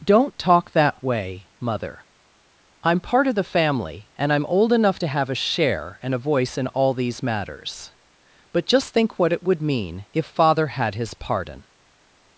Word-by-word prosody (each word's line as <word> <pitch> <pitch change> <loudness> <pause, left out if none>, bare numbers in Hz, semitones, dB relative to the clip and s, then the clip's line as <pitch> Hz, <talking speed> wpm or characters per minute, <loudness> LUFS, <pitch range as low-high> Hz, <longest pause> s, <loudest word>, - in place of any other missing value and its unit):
"Don't 225 +8 +4
talk 175 -1 +4
that 150 -5 +2
way, 100 -7 -4
mother. - - -6 0.8
I'm 170 +2 +3
part 250 +9 +2
of 260 - +1
the 195 - +1
family, 145 - -1
and 145 +2 +1
I'm 145 0 +1
old 210 +7 +3
enough 205 -6 +3
to 170 - -2
have 140 -2 -1
a 135 - -3
share 90 -4 -1
and 130 +1 -4
a - - +1
voice 130 0 -1
in 130 -1 -1
all 135 0 +1
these 125 -1 -4
matters. 110 -7 -6 0.6
But 170 - 0
just 260 +2 +2
think 225 -4 +1
what 170 -1 +3
it 175 - -3
would 185 -3 +1
mean, 105 - -3
if 160 0 -1
father 160 -2 +3
had 110 -6 -3
his 115 -1 -6
pardon! 80 - -6
145 Hz, 180 wpm, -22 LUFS, 120-175 Hz, 0.8 s, Don't